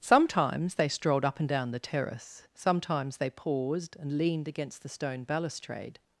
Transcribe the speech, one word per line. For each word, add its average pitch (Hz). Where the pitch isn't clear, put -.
Sometimes 175
they 151
strolled 139
up 139
and 151
down 135
the 120
terrace, -
sometimes 165
they 135
paused 147
and 147
leaned 160
against 147
the 139
stone 131
balustrade. 123